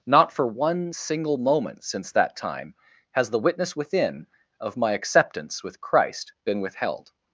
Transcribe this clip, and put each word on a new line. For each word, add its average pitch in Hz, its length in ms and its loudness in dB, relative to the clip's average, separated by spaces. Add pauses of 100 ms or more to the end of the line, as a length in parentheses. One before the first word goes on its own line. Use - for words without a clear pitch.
Not 151 260 6
for 131 160 0
one 160 460 -2
single 156 440 -2
moment 123 480 0
since 95 280 -8
that 104 240 2
time 76 380 -8 (380)
has 120 200 0
the 117 80 2
witness 175 360 0
within 147 520 -2 (300)
of 110 200 -6
my 113 140 2
acceptance - 720 0
with 90 200 -12
Christ - 500 0 (140)
been 104 160 -2
withheld. 90 500 -6 (220)